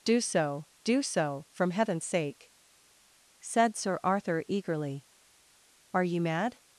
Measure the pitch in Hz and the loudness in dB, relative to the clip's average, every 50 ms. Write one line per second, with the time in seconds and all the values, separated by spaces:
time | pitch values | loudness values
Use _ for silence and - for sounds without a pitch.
0 | _ 226 226 240 226 - - 180 156 147 143 147 151 _ _ _ _ - 240 277 | _ 4 2 4 2 0 0 0 0 0 -2 -6 -8 _ _ _ _ 0 0 0
1 | 277 - - 190 156 147 139 139 151 _ - - 185 180 170 202 226 214 180 165 | 0 0 0 0 0 0 -2 -6 -10 _ -4 -2 0 0 2 0 0 0 0 -4
2 | - - - 175 151 143 - - - - _ _ _ _ _ _ _ - _ _ | -4 -2 -2 -2 -2 -2 -6 -10 -20 -20 _ _ _ _ _ _ _ -20 _ _
3 | _ _ _ _ _ _ _ _ - - - 233 233 233 220 - - 196 180 - | _ _ _ _ _ _ _ _ -12 0 4 4 4 4 2 -2 -2 -2 -2 0
4 | - 185 190 202 - - 170 165 - - 190 202 190 - 165 151 151 143 139 139 | 2 0 0 2 0 0 -2 -2 -2 -2 -4 -2 -2 -2 -2 -2 -2 -4 -6 -8
5 | - _ _ _ _ _ _ _ _ _ _ _ _ _ _ _ _ _ - 185 | -12 _ _ _ _ _ _ _ _ _ _ _ _ _ _ _ _ _ 0 0
6 | 185 180 175 170 170 165 160 165 202 247 - - _ _ _ | 0 2 2 0 0 0 0 0 -2 -2 -4 -8 _ _ _